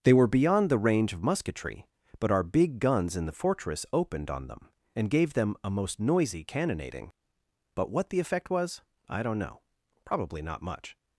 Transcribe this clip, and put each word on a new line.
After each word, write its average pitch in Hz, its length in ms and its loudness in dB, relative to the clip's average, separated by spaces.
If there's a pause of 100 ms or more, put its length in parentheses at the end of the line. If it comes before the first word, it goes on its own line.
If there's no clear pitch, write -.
They 127 100 10
were 127 140 8
beyond 165 420 4
the 127 100 2
range 110 340 4
of 87 100 -6
musketry, 101 640 -4 (320)
but 110 120 0
our 95 120 4
big 139 360 2
guns 95 360 2
in 85 100 -2
the 82 60 -4
fortress 90 640 -4
opened 80 360 -4
on 67 180 -6
them - 220 -16 (260)
and 110 160 0
gave 156 240 2
them 104 280 0
a 101 80 -4
most 98 300 -4
noisy 117 440 0
cannonading, 76 640 -6 (640)
but 92 160 -2
what 156 200 -4
the 185 100 0
effect 180 300 -4
was 175 320 -2 (260)
I 104 140 -6
don't 113 160 -2
know, 104 220 -6 (440)
probably 85 380 -4
not 78 200 -8
much. - 340 -10 (220)